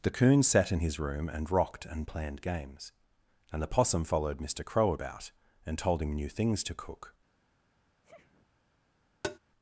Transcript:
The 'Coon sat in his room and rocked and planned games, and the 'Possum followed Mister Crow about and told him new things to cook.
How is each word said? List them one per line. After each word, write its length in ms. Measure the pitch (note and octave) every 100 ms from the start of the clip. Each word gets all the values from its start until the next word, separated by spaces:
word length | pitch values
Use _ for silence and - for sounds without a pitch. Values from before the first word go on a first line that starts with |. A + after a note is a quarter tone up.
The 80 | -
'Coon 300 | - B2+ C#3+
sat 300 | C3 G#2 -
in 80 | F2
his 200 | D#2+ D2
room 300 | C#2+ D2 D#2+
and 240 | D#2 D#2
rocked 320 | F#2 E2+ -
and 240 | - D#2 D#2
planned 320 | - D2+ C#2+
games, 540 | F2+ F2 C#2 C2+ - _ _ _ _ _ _
and 100 | D#2
the 60 | D#2
'Possum 380 | - B2 F2 D#2+
followed 340 | E2 D2+ C#2
Mister 240 | D2 -
Crow 300 | - A2+ G#2+
about 400 | C#2+ C2+ - - _ _ _ -
and 100 | D#2+
told 260 | F#2 E2
him 100 | D2+
new 180 | D2 C#2+
things 320 | - A2+ G#2
to 100 | - E2
cook. 400 | - C#2+ - _ _ _ _ _ _ _ _ _ _ D#5+ _ _ _ _ _ _ _ _ _ _ - - _ _